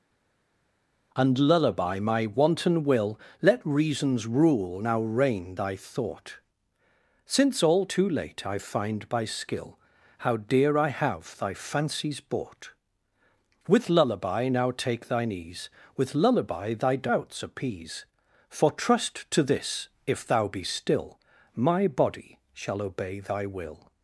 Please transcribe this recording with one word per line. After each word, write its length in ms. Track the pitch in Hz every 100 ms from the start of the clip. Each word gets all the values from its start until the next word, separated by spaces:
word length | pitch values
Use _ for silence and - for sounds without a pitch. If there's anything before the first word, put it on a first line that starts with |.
| _ _ _ _ _ _ _ _ _ _ _
And 240 | - 131 127
lullaby 640 | 143 170 139 92 90 98
my 260 | 107 113 110
wanton 580 | 107 151 160 185 165
will, 360 | 143 123 104 110 - -
Let 240 | 165 247 160
reason's 600 | 143 156 135 139 123 110
rule 540 | 120 165 127 90 92
now 220 | 113 113
reign 540 | 113 110 135 101 90
thy 220 | 92 98 98
thought, 640 | - - 107 78 - - _ _ _ _ _ _ _ _ -
Since 360 | - 277 240
all 220 | 160 180
too 240 | 185 - 196
late 380 | 135 78 - 98
I 120 | 101
find 500 | - 117 104 107 -
by 160 | 120
skill, 540 | 110 - - 104 - - _ _ _ _
How 180 | 131 113
dear 420 | 104 131 143 147
I 100 | 147
have 480 | - 143 85 - -
thy 160 | 101
fancies 680 | 92 - 147 151 - 151 135
bought: 520 | _ 113 - - - _ _ _ _ _ _ _ _ _ -
With 240 | 220 -
lullaby 580 | 170 135 101 95 101 127
now 220 | 123 127
take 380 | 123 131 117 -
thine 240 | 120 117
ease, 360 | 95 82 87 - - - -
With 180 | 131
lullaby 600 | 143 220 226 110 87 104
thy 200 | 113 131
doubts 480 | 135 233 214 - -
appease; 640 | 98 - 135 92 - - - _ _ _ _
For 220 | - 151
trust 580 | - - 240 - - -
to 100 | -
this, 460 | 139 135 - - - _ -
if 180 | 123
thou 220 | - 120 104
be 160 | 98
still, 560 | 87 - - 135 67 - _ _ _ -
My 320 | 135 175 196
body 500 | 131 110 - - - _
shall 260 | - - 101
obey 360 | 101 98 95 98
thy 280 | 95 101 101
will. 440 | 95 80 78 _ _